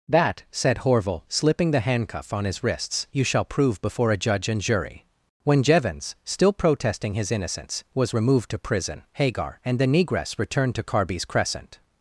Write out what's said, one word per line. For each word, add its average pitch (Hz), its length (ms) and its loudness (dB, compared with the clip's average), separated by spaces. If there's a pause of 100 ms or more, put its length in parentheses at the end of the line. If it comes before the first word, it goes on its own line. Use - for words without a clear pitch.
"That," 151 420 2
said - 280 0
Horval, 101 500 0
slipping 160 420 0
the 143 100 2
handcuff 110 520 -4
on 101 120 -2
his 95 180 -4
wrists, - 480 -4
"you 135 120 0
shall 113 220 0
prove 131 360 0
before 113 300 0
a 104 60 2
judge 101 320 -2
and 110 100 -2
jury." - 460 -2 (380)
When 143 180 4
Jevons, 117 640 2
still 196 300 2
protesting 113 640 0
his 107 160 -2
innocence, - 520 -6 (100)
was 127 220 0
removed 120 380 2
to 107 80 -6
prison, 85 440 -4 (100)
Hagar 98 520 -2
and 123 140 0
the 131 80 4
negress 131 500 0
returned 127 380 0
to 107 80 -4
Carby's 95 420 -2
Crescent. - 540 -4 (220)